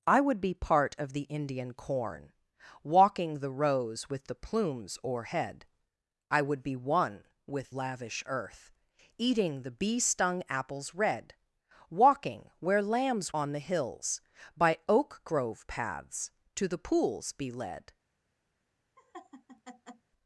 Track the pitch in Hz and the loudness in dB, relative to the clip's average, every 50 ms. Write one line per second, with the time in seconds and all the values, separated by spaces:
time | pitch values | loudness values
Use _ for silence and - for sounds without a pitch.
0 | _ - 185 262 285 277 262 190 185 190 175 _ - - 165 147 139 - - - | _ 6 6 6 6 4 0 0 0 -2 -2 _ 2 4 4 4 4 4 0 -6
1 | 147 135 135 143 139 - 147 151 147 135 131 127 123 127 120 - - - 139 127 | -8 -6 -6 -8 -6 -4 -4 -4 -4 -4 -4 -6 -6 -8 -10 -12 -6 -2 -2 -2
2 | 117 104 85 71 73 - _ _ _ _ _ _ - - - - _ 139 160 185 | -2 -4 -6 -10 -14 -20 _ _ _ _ _ _ -20 -20 -20 -14 _ 4 8 8
3 | 190 196 - - 180 160 151 139 139 135 131 131 147 147 139 131 123 110 113 117 | 8 8 6 -2 -4 -4 -4 -4 -6 -6 -2 0 2 2 2 2 0 -2 -6 -10
4 | - - 139 135 _ - 127 _ - - - 226 214 160 135 120 101 - - - | -8 -8 -8 -8 _ -10 -10 _ -8 -4 -2 0 0 0 -2 -4 -8 -10 -12 -8
5 | - 139 123 117 110 - - 165 127 101 - - - _ _ _ _ _ _ _ | -6 -4 -4 -4 -6 -4 -2 -2 -2 -2 -6 -16 -20 _ _ _ _ _ _ _
6 | _ _ _ _ _ _ 143 151 147 139 147 131 127 147 131 127 123 135 151 180 | _ _ _ _ _ _ 2 2 4 2 -2 -2 -2 -6 -6 -4 -2 2 2 2
7 | 170 117 - 185 - _ _ _ _ - 139 139 123 - 127 131 131 131 131 123 | 2 2 -2 -12 -20 _ _ _ _ -8 -8 -8 -6 -6 -6 -6 -4 -4 -6 -6
8 | 123 110 - - - - 135 127 101 92 - - - - _ _ _ _ _ _ | -8 -8 -8 -10 -6 -4 -4 -4 -4 -6 -12 -20 -20 -20 _ _ _ _ _ _
9 | - _ _ - 226 254 247 220 196 165 143 135 123 135 120 _ 190 208 233 247 | -20 _ _ -2 0 0 2 2 2 0 -2 -6 -8 -10 -6 _ -2 -2 0 0
10 | - - - - 190 180 180 180 - - 135 135 131 - 139 139 139 - - 175 | 0 0 0 2 0 0 0 -2 -4 -4 -4 -4 -4 -4 -8 -10 -10 -10 -4 0
11 | 214 190 131 110 - - - _ _ _ _ _ _ _ - - - _ 160 180 | 0 0 0 -2 -6 -14 -20 _ _ _ _ _ _ _ -20 -20 -18 _ 2 6
12 | 233 285 269 - - 147 107 104 - - _ _ 151 175 196 208 202 202 226 240 | 8 8 8 6 -4 -8 -8 -8 -16 -20 _ _ 0 2 2 2 2 2 0 0
13 | 262 269 247 208 156 - - 151 143 143 143 147 143 175 185 165 131 107 80 - | 2 0 0 -2 -2 -2 -2 -2 -2 -2 -4 -6 -4 -2 0 0 0 -2 -6 -8
14 | - - - - _ _ _ - - - _ 151 170 165 160 - _ - 214 247 | -6 -6 -6 -6 _ _ _ -20 -20 -20 _ 4 4 4 4 2 _ 4 4 4
15 | 294 _ - - _ - 165 147 127 113 107 - - - - 143 117 104 85 71 | 4 _ -8 -20 _ 0 0 0 0 0 -4 -8 -12 -8 -4 -4 -4 -4 -4 -8
16 | 67 69 - - - - _ _ _ _ _ - 202 175 180 170 _ - 330 339 | -10 -12 -10 -10 -10 -12 _ _ _ _ _ -4 -2 -2 -2 -6 _ 0 2 2
17 | 269 151 107 80 - - - - 139 127 120 123 117 92 80 73 - - _ _ | 2 2 -2 -4 -8 -10 -8 -6 -6 -6 -4 -6 -6 -6 -8 -10 -12 -18 _ _
18 | _ _ _ _ _ _ _ _ _ _ _ _ _ _ _ _ _ _ _ 523 | _ _ _ _ _ _ _ _ _ _ _ _ _ _ _ _ _ _ _ -20
19 | _ _ _ 359 - _ - 262 _ _ 262 _ _ 254 240 _ _ 285 233 _ | _ _ _ -20 -20 _ -20 -20 _ _ -20 _ _ -20 -20 _ _ -20 -20 _
20 | _ _ _ _ _ | _ _ _ _ _